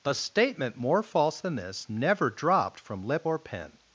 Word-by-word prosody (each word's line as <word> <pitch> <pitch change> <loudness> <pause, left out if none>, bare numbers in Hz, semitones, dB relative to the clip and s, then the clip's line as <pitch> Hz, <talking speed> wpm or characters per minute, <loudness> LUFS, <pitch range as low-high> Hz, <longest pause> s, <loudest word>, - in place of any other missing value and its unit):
A 140 -1 0
statement 210 - +1
more 130 - +2
false 155 -5 +1
than 160 -3 -4
this 95 -2 -8
never 140 - +2
dropped - - +2
from 100 -3 -10
lip 155 +10 -2
or 160 -1 0
pen. - - -12
150 Hz, 185 wpm, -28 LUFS, 120-165 Hz, -, more